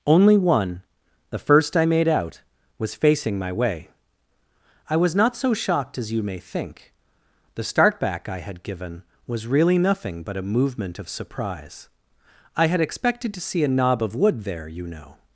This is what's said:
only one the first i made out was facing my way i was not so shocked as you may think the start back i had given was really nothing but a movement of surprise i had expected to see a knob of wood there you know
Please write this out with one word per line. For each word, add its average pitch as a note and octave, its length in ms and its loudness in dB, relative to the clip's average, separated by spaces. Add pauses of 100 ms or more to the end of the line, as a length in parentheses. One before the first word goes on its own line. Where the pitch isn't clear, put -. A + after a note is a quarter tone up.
only G3 300 8
one A2 440 0 (480)
the G#2 100 -6
first D3+ 380 4
i E3 80 4
made E3 220 2
out G2 340 -2 (380)
was A2 160 -4
facing D3 420 2
my F#2 140 -4
way G2 380 -2 (1000)
i D#3 80 0
was E3+ 180 2
not G#3+ 220 2
so C4 160 0
shocked E3 440 -2
as A2 140 -6
you A2 120 0
may F#2+ 160 -6
think - 520 -10 (640)
the A2+ 80 -6
start F#3+ 360 2
back F2+ 280 -4
i F#2 120 -6
had F2 240 -12
given F2+ 400 -8 (240)
was A2+ 200 -6
really E3 300 4
nothing F3 460 -2
but G2 140 -6
a F#2+ 40 -4
movement G#2+ 560 -2
of F#2 100 -12
surprise F#2 800 -10 (720)
i D#3+ 100 4
had E3+ 140 0
expected A#3 540 -4
to F3+ 60 -12
see E3+ 220 -2
a C#3+ 40 2
knob B2+ 340 2
of G#2+ 140 -2
wood C#3+ 280 0
there E2+ 240 -8
you F2 200 -8
know D#2 300 -14 (180)